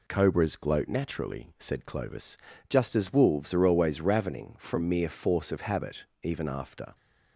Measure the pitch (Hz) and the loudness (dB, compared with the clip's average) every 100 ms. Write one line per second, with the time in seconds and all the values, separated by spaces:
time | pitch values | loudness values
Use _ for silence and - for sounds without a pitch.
0 | _ 101 98 85 80 - 76 76 - 131 | _ 2 4 4 2 0 0 0 0 -4
1 | 139 - 50 50 - _ - 65 - 73 | -4 -6 -6 -8 -12 _ -6 -6 -6 -8
2 | 53 53 - - - - _ 131 120 113 | -8 -10 -12 -16 -20 -20 _ 2 2 0
3 | 95 139 113 73 71 90 92 85 82 73 | 2 4 6 4 0 2 4 4 2 0
4 | 85 107 98 64 50 - - 85 85 87 | 0 0 0 -8 -14 -16 -6 -2 0 0
5 | 85 - 98 87 - 78 - 98 50 - | -2 -2 0 0 -2 -6 -4 -4 -4 -12
6 | - _ 85 82 76 67 67 - - - | -20 _ -6 -2 -4 -4 -8 -12 -14 -16
7 | _ _ _ | _ _ _